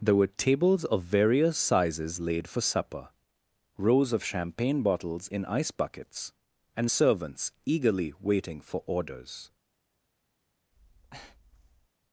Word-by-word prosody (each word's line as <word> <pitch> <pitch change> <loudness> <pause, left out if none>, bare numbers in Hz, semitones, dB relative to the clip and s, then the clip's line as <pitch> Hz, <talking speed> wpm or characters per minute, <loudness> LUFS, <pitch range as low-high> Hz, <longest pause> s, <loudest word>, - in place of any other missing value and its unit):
There 105 -2 +5
were 100 -1 +3
tables 160 - +3
of 95 - 0
various 115 - +3
sizes 80 -1 +1
laid 85 0 -3
for - - -4
supper, - - -2 0.7
rows 120 +5 +3
of 110 - -1
champagne 105 - -2
bottles 90 -2 -2
in 100 0 -5
ice - - -2
buckets, - - -7 0.4
and 120 +1 +1
servants 75 - +2
eagerly 105 - +1
waiting 95 -6 -1
for - - -8
orders. 65 -8 -7
95 Hz, 110 wpm, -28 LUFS, 85-120 Hz, 0.7 s, There